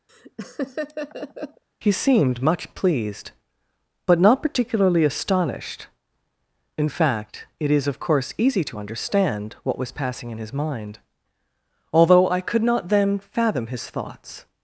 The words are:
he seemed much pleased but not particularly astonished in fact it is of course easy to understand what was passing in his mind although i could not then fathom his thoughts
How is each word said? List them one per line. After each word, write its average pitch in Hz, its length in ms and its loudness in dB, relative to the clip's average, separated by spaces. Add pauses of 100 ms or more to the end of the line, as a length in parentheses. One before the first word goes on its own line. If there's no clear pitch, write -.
(1800)
he 208 80 4
seemed 147 500 2
much 156 340 0
pleased 117 580 -2 (720)
but 170 140 4
not 220 200 6
particularly 196 640 0
astonished - 880 -2 (880)
in 151 100 2
fact 127 560 -2 (140)
it 147 140 0
is 143 160 2
of 135 100 -4
course 139 400 0
easy 226 320 2
to - 80 -8
understand 107 840 -2
what - 160 -2
was 127 120 -4
passing 127 400 -6
in 113 60 -8
his 110 160 -8
mind 127 460 -6 (920)
although 180 380 6
i 180 140 -2
could 220 200 -2
not 233 280 0
then 202 280 2
fathom 190 500 -2
his 120 200 -8
thoughts - 560 -10 (200)